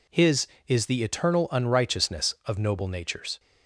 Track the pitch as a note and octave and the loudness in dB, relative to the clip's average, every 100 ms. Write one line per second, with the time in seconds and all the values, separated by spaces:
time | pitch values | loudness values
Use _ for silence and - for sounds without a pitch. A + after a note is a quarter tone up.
0 | _ - E3+ C#3 - - - B2 - B2+ | _ 4 4 4 -2 -12 0 0 0 -2
1 | A2 - E3+ F3 E3+ B2+ A#2+ B2+ B2 - | -2 0 0 2 0 0 2 2 2 -2
2 | - D#2+ - - - G2+ G#2+ G2 F#2+ F2+ | -2 -2 -4 -6 -6 -2 0 -2 -4 -6
3 | E2+ - - - _ _ | -8 -10 -10 -14 _ _